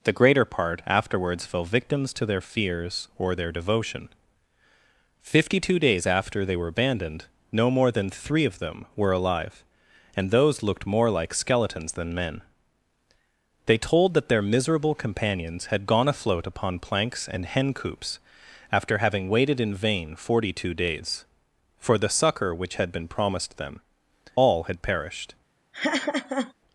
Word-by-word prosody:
the - - +3
greater 130 +3 +7
part 85 -2 -3
afterwards 90 -4 0
fell 90 -1 -4
victims 125 - 0
to - - -3
their 100 -4 -1
fears 90 -4 -3
or 90 -1 -1
their 85 -1 -4
devotion. 105 +7 -2 1.1
Fifty 160 +5 +3
two 185 +1 +2
days 140 - +4
after 95 +2 +1
they 95 -1 -1
were 85 -1 -3
abandoned, 90 -6 -1 0.3
no 115 +3 +3
more 130 -1 +4
than 100 -4 -1
three 150 +9 0
of 90 -10 -3
them - - -8
were 100 -2 +2
alive, 90 -3 -1 0.5
and 95 -1 -2
those 140 +1 +5
looked 100 -3 -2
more 110 +4 +3
like 80 -6 -2
skeletons 105 -10 0
than 85 0 -7
men. 85 -4 -4 1.3
They 115 - +7
told 170 +9 +4
that 155 - +3
their 115 -4 +4
miserable 150 +9 +2
companions 95 - -4
had 100 0 -2
gone 115 +4 +5
afloat 95 -12 0
upon 95 -2 -6
planks 105 +6 -1
and 90 - -6
hen 135 +8 0
coops, - - -7 0.5
after - - +2
having 105 -4 0
waited 130 +5 +3
in 105 -4 -1
vain 95 -6 -1
forty 115 0 0
two 90 -1 -5
days, 85 -3 -3 0.5
for - - +2
the - - +1
succor 85 - +2
which 90 +1 -6
had 90 - -1
been 85 -1 -7
promised 95 0 -3
them, - - -10 0.6
all 85 -11 +6
had 90 -1 -7
perished. - - -4
100 Hz, 155 wpm, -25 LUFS, 90-120 Hz, 1.3 s, greater